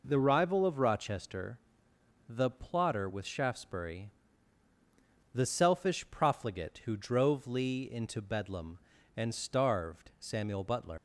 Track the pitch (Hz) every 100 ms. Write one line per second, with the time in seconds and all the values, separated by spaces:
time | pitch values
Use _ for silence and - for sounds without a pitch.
0 | 131 143 135 143 180 196 190 139 123 107
1 | - 98 - 95 95 120 _ _ _ _
2 | _ _ - 117 127 - - 175 175 110
3 | 98 98 - - 131 113 - 95 85 87
4 | 104 _ _ _ _ _ _ _ _ _
5 | _ _ _ 120 127 - 175 175 190 -
6 | - - 151 - 117 92 80 - - 104
7 | - 123 139 143 127 123 131 131 131 117
8 | 110 - 101 110 98 92 80 87 _ _
9 | _ - 113 - - 131 135 101 82 82
10 | - _ - 113 104 98 95 120 85 80